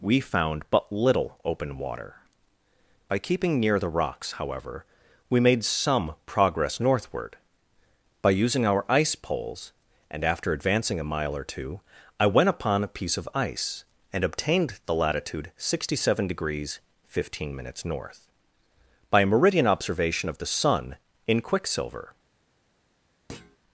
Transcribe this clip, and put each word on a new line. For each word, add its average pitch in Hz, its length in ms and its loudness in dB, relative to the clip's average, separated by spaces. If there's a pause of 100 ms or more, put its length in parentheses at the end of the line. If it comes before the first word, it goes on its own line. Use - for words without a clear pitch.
We 110 160 4
found 80 520 -2
but - 200 2
little 107 540 0
open 80 320 -4
water; 62 380 -8 (920)
by 101 120 -2
keeping 175 400 0
near 107 180 2
the 90 140 -2
rocks, 78 400 -2
however, 65 560 -8 (440)
we 123 120 4
made 123 240 4
some 98 500 0 (100)
progress 82 560 2
northward 113 580 -2 (840)
by 101 80 6
using 117 340 4
our 98 240 4
ice 151 280 2
poles, - 560 -8 (400)
and 80 120 -4
after 85 300 0
advancing 95 460 0
a 76 100 -4
mile 76 260 -2
or 71 80 -6
two 71 360 -8 (400)
I 104 80 6
went 131 200 6
upon 104 360 0
a - 120 -6
piece - 220 -4
of 90 160 -8
ice - 520 -4 (280)
and 92 100 0
obtained 147 520 0 (100)
the 82 80 -2
latitude 78 640 -2
sixty - 340 -4
seven 107 360 0
degrees 76 520 -4 (280)
fifteen 73 480 -6
minutes 64 280 -10
north. 73 440 -8 (840)
by 101 120 6
a 98 40 6
meridian 143 400 4
observation 85 640 0
of 76 80 -8
the 85 80 -8
sun 76 520 0 (280)
in 113 160 2
quicksilver. - 720 -4 (1600)